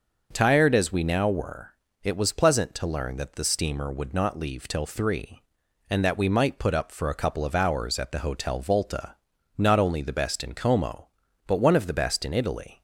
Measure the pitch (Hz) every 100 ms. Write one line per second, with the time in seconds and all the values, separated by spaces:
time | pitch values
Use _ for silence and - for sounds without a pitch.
0 | _ _ _ - 113 143 156 117 87 90
1 | 82 90 104 92 - - - _ _ _
2 | 101 92 104 - 165 127 82 - 82 76
3 | 64 65 69 - 71 - 80 71 71 69
4 | 71 92 101 82 76 65 - 80 76 -
5 | 110 78 - - _ _ _ _ _ 98
6 | 95 90 98 107 135 - 101 80 - -
7 | 78 71 80 78 73 87 92 71 58 -
8 | 67 73 73 67 - 65 65 101 98 -
9 | - - _ _ _ - 104 107 92 82
10 | 69 73 67 - - - 120 123 64 -
11 | - _ _ _ - 98 131 170 90 76
12 | 64 - 67 92 120 58 - -